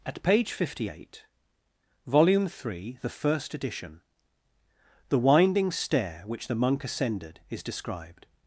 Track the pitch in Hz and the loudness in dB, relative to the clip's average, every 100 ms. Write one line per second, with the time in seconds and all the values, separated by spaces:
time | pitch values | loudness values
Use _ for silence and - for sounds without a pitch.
0 | - - - 214 233 - 160 - 107 80 | -8 -4 2 2 2 -2 -4 -2 -6 -6
1 | - - _ _ _ _ _ _ _ _ | -16 -20 _ _ _ _ _ _ _ _
2 | - 139 170 196 196 - 117 87 104 127 | 2 6 6 4 0 -4 -6 -6 -8 -6
3 | 117 - 147 151 - - 127 - 82 80 | -8 -2 -2 -2 -4 -6 -6 -8 -12 -16
4 | _ _ _ _ _ _ _ _ _ _ | _ _ _ _ _ _ _ _ _ _
5 | _ 131 127 151 190 190 190 - - 139 | _ 4 6 8 6 4 0 -2 0 0
6 | 95 80 101 117 - 113 123 139 127 - | 0 -8 -8 -8 -4 0 2 2 -2 -4
7 | 123 104 82 - _ 104 - - - 90 | -2 -2 -8 -16 _ -8 -8 -8 -8 -8
8 | 82 85 - _ | -10 -18 -20 _